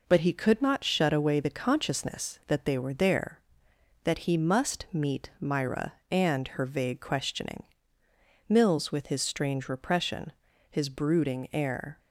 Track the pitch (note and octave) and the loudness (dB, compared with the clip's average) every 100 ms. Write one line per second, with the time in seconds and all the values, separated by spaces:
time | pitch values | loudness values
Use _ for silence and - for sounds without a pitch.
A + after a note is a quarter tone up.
0 | _ F3 F3 E3 G#3+ A3 C4+ C#4 - - | _ 4 4 2 2 4 2 0 -2 2
1 | D3+ D3+ D3+ D3 C#3+ - - - - C#3+ | 4 4 2 2 0 -4 0 0 0 -4
2 | - - - - - D3 - C3 C3 C3+ | -6 -8 -10 -12 -4 -2 0 -2 -4 0
3 | F#3+ D#3 - - _ _ _ _ _ _ | 2 2 -2 -14 _ _ _ _ _ _
4 | - D#3+ - E3+ D#3+ G#3 C#4+ - - E3 | -2 -2 0 2 4 2 0 -6 -6 -2
5 | C#3+ C3 - _ C#3+ C#3 B2+ - G1+ - | -2 -4 -8 _ -4 -2 -2 -4 -8 -12
6 | _ F3+ F#3 C3+ C3 - C3 D3 B2+ B2 | _ 0 2 0 -4 -4 -4 -2 -4 -4
7 | - C#3 - - G1+ - - _ _ _ | -4 -4 -2 -8 -10 -10 -14 _ _ _
8 | _ _ _ _ _ A3 A3 D3+ - D3 | _ _ _ _ _ 6 6 4 0 -6
9 | - C#3 - - C#3+ C3+ B2+ C3 - F3+ | -4 -4 -4 -4 -2 -2 -4 -10 -2 0
10 | - - - - _ _ _ - C#3+ C3 | 0 -6 -10 -16 _ _ _ -4 -4 -2
11 | D3+ E3+ C#3 B2+ B2+ D3+ C#3+ B2 - - | 2 2 2 -2 -4 -4 -2 -4 -8 -16
12 | _ | _